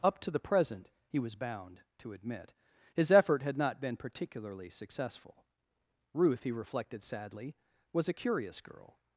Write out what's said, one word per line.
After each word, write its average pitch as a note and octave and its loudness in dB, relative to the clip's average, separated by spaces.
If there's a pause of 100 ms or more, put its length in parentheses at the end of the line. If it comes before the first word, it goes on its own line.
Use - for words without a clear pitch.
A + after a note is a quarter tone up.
Up F#3+ 4
to - -4
the D3 0
present, C#3 2 (200)
he D3 0
was A#2 -4
bound G2+ -8 (160)
to A2 -10
admit, G2 -8 (400)
his E3 4
effort E3+ 8
had C#3 -4
not C3+ 0
been B2+ -2
particularly G#2 -10
successful. - -10 (680)
Ruth, C#3 4
he B2+ -2
reflected A#2 -6
sadly, G#2+ -8 (360)
was E3 2
a F3 -2
curious C#3+ -2
girl. - -18 (180)